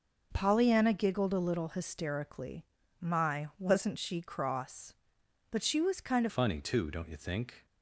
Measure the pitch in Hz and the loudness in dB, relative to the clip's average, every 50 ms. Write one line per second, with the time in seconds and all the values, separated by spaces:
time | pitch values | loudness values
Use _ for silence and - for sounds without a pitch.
0 | _ _ _ _ _ _ - - 196 196 208 226 247 240 226 220 214 226 214 170 | _ _ _ _ _ _ -6 0 2 4 4 6 6 6 6 6 6 4 4 2
1 | 214 190 180 202 196 190 196 185 175 175 175 170 165 160 - 185 170 - - - | 0 0 2 2 0 2 2 0 2 0 0 -2 -2 -4 -6 -6 -8 -8 -8 -6
2 | 175 151 147 143 147 _ - - 131 131 135 160 - _ _ _ _ _ _ _ | -4 -4 -4 -4 -6 _ -10 -10 -10 -8 -10 -12 -14 _ _ _ _ _ _ _
3 | 175 165 175 165 165 151 143 147 151 147 _ - 190 185 190 - - 208 - - | -4 -2 0 2 2 0 0 -4 -6 -8 _ -6 4 4 4 4 4 -4 -4 -4
4 | - - 180 170 170 - - - 143 131 131 131 131 - - - - - - _ | -6 -6 -6 -6 -6 -8 -6 -4 -2 -2 -2 -4 -6 -8 -14 -18 -18 -20 -20 _
5 | _ _ _ _ _ _ _ _ _ _ - 220 - - - 302 330 381 370 - | _ _ _ _ _ _ _ _ _ _ -4 -2 -2 0 0 2 2 0 0 -2
6 | _ - 262 247 233 214 - - 127 110 82 73 71 - - 117 87 76 76 80 | _ 0 0 2 2 2 2 2 2 2 0 -2 -4 0 0 0 0 0 -4 -6
7 | 82 80 80 - - 92 87 104 123 123 - - _ _ _ _ | -6 -8 -10 -10 -6 -4 -4 -4 -4 -6 -12 -20 _ _ _ _